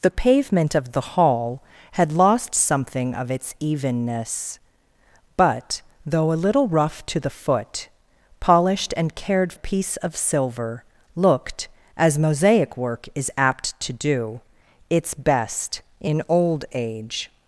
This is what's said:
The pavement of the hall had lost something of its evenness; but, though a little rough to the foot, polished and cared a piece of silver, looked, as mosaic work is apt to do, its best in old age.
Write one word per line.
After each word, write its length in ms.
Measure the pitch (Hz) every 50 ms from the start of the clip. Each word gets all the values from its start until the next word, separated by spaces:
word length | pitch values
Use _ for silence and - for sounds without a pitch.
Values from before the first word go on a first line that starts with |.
The 100 | - 185
pavement 600 | - - - 247 262 277 269 - 196 180 156 147 -
of 200 | 156 131 123 -
the 200 | 139 - - -
hall 480 | 180 170 147 123 117 117 117 123 135 _ _ - - - _ -
had 180 | - 175 151
lost 440 | 151 170 185 196 220 240 - - -
something 580 | - - - 147 139 131 - - 131 123 127 -
of 160 | 101 127 120
its 240 | 131 127 - - - _
evenness; 1000 | 147 151 156 143 135 131 123 120 120 120 117 113 113 - - - - - - - _ _ _ _ _ _ _ _ _ _ _ _ _ _ _
but, 460 | - 185 156 117 117 - _ - - - - _ _ -
though 260 | 147 156 160 160 160 165
a 100 | 165 170
little 240 | 196 214 277 277
rough 380 | 214 160 156 147 156 - - -
to 120 | - - 165
the 100 | 135 -
foot, 580 | - - - - 135 110 107 _ - - - - _ _ _ _ _ _ _ _ - _
polished 560 | - - 175 170 175 185 196 196 - - -
and 160 | 170 165 156 -
cared 400 | - - - 196 185 185 175
a 40 | -
piece 380 | - - - 202 190 190 - -
of 200 | - - 165 -
silver, 680 | - - - - 147 131 127 117 123 117 113 117 117 _ _ _ _ _ _ _
looked, 540 | 170 185 190 139 123 - - - - - - - _ _ _ _
as 220 | - 165 165 143 147
mosaic 580 | 156 156 151 139 175 202 226 220 147 - -
work 300 | 123 127 123 117 - - - -
is 160 | 139 135 - -
apt 420 | - 135 131 131 - - - - _
to 140 | - -
do, 480 | 123 113 - 147 143 127 113 110 113 120 _ _ _ _ _ _ _ _ _ _
its 240 | 170 170 - - -
best 680 | 147 131 156 139 123 110 - - - - - - - _ _ _ _
in 200 | - 151 151 156 165 -
old 360 | 165 175 175 170 165 147 - -
age. 580 | - 127 117 113 110 110 110 117 - - - - _ _ _